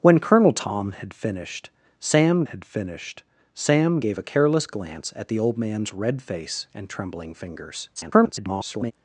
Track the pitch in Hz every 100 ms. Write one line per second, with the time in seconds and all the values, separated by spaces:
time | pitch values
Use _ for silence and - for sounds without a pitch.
0 | 175 165 - 220 202 - 101 101 98 -
1 | 101 - 110 95 82 - - _ _ _
2 | - 156 160 175 151 98 - 110 92 82
3 | - - _ _ _ - - 151 160 165
4 | 113 95 - 143 147 156 - 104 85 80
5 | - - 104 110 113 113 110 107 107 95
6 | 110 135 - 90 76 - - 104 95 -
7 | 95 85 82 85 90 90 78 - - -
8 | 78 214 226 - 101 98 - 107 113 _